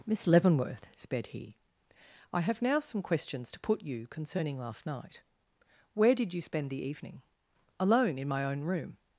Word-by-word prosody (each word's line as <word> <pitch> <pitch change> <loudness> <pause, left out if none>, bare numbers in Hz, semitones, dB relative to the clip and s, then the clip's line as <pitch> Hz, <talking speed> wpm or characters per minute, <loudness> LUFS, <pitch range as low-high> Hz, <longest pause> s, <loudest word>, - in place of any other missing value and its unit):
"Miss 220 -2 -1
Leavenworth," 170 -6 +5
sped - - -5
he, - - -13 0.8
"I 175 - +2
have 230 +6 -1
now 270 +5 +4
some 225 -9 -4
questions 140 -8 -3
to - - -12
put 215 0 0
you 120 -5 -7
concerning 155 -1 -4
last 120 -3 -9
night. - - -9 0.7
Where 220 +4 +7
did 240 -8 -2
you 175 -1 -4
spend 150 -4 -4
the 135 - -5
evening?" 145 +2 -8 0.6
"Alone, 200 - +4
in 135 +1 -5
my 135 0 -1
own 140 +1 -3
room." 175 +2 -4
165 Hz, 170 wpm, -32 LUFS, 140-215 Hz, 0.8 s, Where